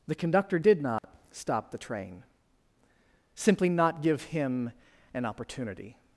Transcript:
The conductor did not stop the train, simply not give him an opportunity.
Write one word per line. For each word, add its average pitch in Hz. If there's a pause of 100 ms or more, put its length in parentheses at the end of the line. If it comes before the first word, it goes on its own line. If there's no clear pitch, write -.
The 151
conductor 180
did 170
not 117 (180)
stop -
the -
train, 98 (1120)
simply 185
not 165
give 151
him 127 (420)
an 123
opportunity. 107 (200)